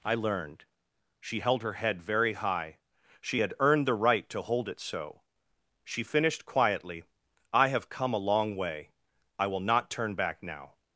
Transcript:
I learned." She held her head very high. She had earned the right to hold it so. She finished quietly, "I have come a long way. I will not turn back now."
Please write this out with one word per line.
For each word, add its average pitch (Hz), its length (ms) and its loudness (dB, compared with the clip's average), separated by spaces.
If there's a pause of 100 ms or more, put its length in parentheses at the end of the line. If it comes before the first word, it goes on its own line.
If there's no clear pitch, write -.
I 110 120 2
learned." 98 500 -2 (540)
She 110 220 -6
held 123 200 2
her 110 120 -4
head 104 280 -2
very 107 320 0
high. 92 460 -2 (400)
She 120 220 -2
had 101 200 0
earned 143 280 4
the 123 80 2
right 110 340 2
to 101 140 -6
hold 117 260 -2
it - 100 -10
so. - 440 -8 (600)
She - 200 -8
finished 151 420 0
quietly, 90 600 0 (460)
"I 131 180 6
have 131 200 0
come 131 240 -2
a 98 100 -2
long 104 320 2
way. 80 360 -6 (480)
I 101 80 2
will 95 120 -2
not 113 300 2
turn 110 240 -4
back 87 300 -4
now." 73 320 -12 (200)